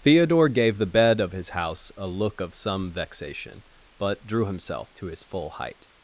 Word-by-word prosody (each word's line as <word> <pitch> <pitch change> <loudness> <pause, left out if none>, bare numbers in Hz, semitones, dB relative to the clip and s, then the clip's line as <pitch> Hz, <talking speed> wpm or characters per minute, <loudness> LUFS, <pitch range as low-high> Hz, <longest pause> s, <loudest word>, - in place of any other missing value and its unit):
Theodore 165 +1 +7
gave 115 -4 +3
the 110 - +1
bed 115 +3 +6
of 90 - -1
his 90 -2 -8
house 85 -2 -5
a 95 - -8
look 100 +3 -3
of 90 -2 -7
some 95 -4 -3
vexation, 85 - -9 0.3
but 100 +3 -3
drew 110 +1 0
himself 95 -4 -6
to - - -11
his - - -11
full - - -8
height. - - -11
105 Hz, 190 wpm, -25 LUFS, 95-115 Hz, 0.3 s, Theodore